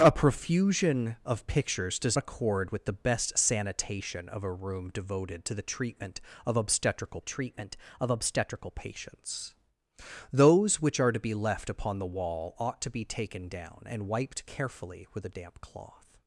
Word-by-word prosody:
A 160 - +13
profusion 160 - +3
of 120 -4 -3
pictures 100 -11 0
does 125 -2 +2
accord 105 -9 -1
with 105 - -6
the - - 0
best 120 +4 0
sanitation 100 -3 +1
of 105 - -8
a 95 - -3
room 95 0 -7
devoted 95 -3 -6
to 115 - -3
the 105 - -5
treatment 100 -5 -6 0.2
of 120 - 0
obstetrical 105 -4 +2
treatment 115 -7 -7 0.2
of 125 - 0
obstetrical 115 -4 0
patients; - - -9 0.8
those 170 +9 +9
which 150 -2 +2
are 125 -2 +6
to 115 - -2
be 115 -1 -3
left 105 -2 -2
upon 105 -2 -4
the 95 - -4
wall 90 -2 -5
ought 115 - -3
to - - -3
be 120 -2 -5
taken 100 -5 -7
down 85 -3 -12
and 105 -4 -6
wiped 115 +6 -3
carefully - - -7
with - - -7
a - - -6
damp - - -14
cloth. - - -18
110 Hz, 160 wpm, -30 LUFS, 95-125 Hz, 0.8 s, A